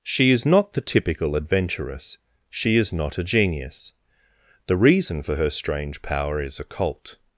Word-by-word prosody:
She 130 -1 +4
is 125 -1 +3
not 200 +6 +4
the - - -2
typical 75 - +1
adventuress; 90 +4 -3 0.3
she 110 - 0
is 115 -4 +3
not 80 -1 -4
a - - -2
genius. 90 - -1 0.7
The 90 - +1
reason 135 - +4
for 70 - -4
her - - 0
strange 75 -1 -4
power 75 +1 -3
is 70 -2 -7
occult. - - -6
90 Hz, 155 wpm, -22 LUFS, 75-115 Hz, 0.7 s, She